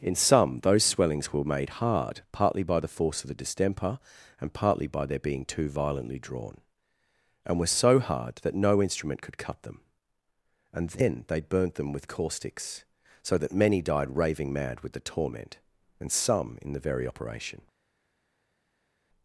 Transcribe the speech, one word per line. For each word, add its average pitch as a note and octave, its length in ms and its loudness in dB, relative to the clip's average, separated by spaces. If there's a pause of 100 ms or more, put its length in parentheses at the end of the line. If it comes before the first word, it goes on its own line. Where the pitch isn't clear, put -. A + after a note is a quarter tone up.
In F2+ 140 0
some D#2+ 480 6
those G2+ 200 6
swellings D2+ 480 2
were D2 120 2
made C#2+ 380 -2
hard A2 400 0 (100)
partly G2 320 2
by E2+ 160 2
the D2+ 80 -2
force D#2+ 340 -2
of C2 60 -12
the C#2 80 -6
distemper G2 640 -2 (400)
and D2+ 120 -6
partly G2 360 0
by C#2+ 180 -2
their C2+ 140 -4
being C2+ 260 -4
too D2+ 240 -4
violently C#2 480 -2
drawn, A#1 440 -10 (840)
and F2 140 0
were E2+ 80 2
so B2 320 6
hard B1 380 -2
that - 180 -4
no G2+ 260 4
instrument E2 400 -2
could - 160 -14
cut - 240 -8
them, - 200 -14 (920)
and E2+ 160 -4
then D2 380 0
they D#2+ 140 0
burnt F#2 340 0
them C#2+ 160 -4
with C#2+ 160 -8
caustics, - 760 -6 (380)
so - 160 2
that D2+ 160 -2
many G2+ 260 6
died C#2+ 380 0
raving D2+ 340 0
mad C#2 280 -4
with - 140 -10
the - 60 -10
torment, - 600 -6 (400)
and C#2+ 120 -6
some C#2 520 0
in C#2+ 100 -6
the C#2 60 -4
very B1+ 280 -2
operation. A1+ 560 -10 (1600)